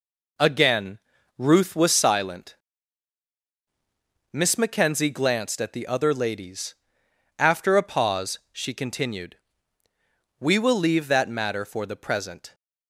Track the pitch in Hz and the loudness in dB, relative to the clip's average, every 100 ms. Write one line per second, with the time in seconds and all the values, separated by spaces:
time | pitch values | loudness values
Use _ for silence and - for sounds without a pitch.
0 | _ _ _ _ 151 135 143 113 95 101 | _ _ _ _ 0 4 4 4 -2 -14
1 | _ _ _ - 131 175 180 160 165 - | _ _ _ -4 6 6 4 0 2 4
2 | 127 104 95 90 - - _ _ _ _ | 2 2 -2 -8 -16 -20 _ _ _ _
3 | _ _ _ _ _ _ _ _ _ _ | _ _ _ _ _ _ _ _ _ _
4 | _ _ _ 135 175 - 226 214 160 151 | _ _ _ -4 -2 0 -2 2 0 2
5 | 151 131 131 120 101 - 110 120 - 127 | -4 0 0 0 -4 -6 -6 -6 -6 0
6 | 151 131 120 101 92 92 - _ _ _ | 0 0 -2 -4 -12 -12 -12 _ _ _
7 | _ _ _ - 151 165 196 196 196 - | _ _ _ 0 2 2 2 2 2 0
8 | 113 95 95 - _ - - 117 127 - | 0 0 -6 -10 _ -10 -10 -8 -8 -4
9 | 127 101 87 - _ _ _ _ _ _ | -6 -6 -12 -18 _ _ _ _ _ _
10 | _ _ _ _ 139 202 240 233 165 160 | _ _ _ _ 0 2 4 2 2 0
11 | 143 135 117 113 107 101 101 113 101 104 | 2 0 0 -4 -4 -6 -8 -8 -8 -10
12 | - 110 95 85 - _ _ _ | -4 -4 -4 -14 -20 _ _ _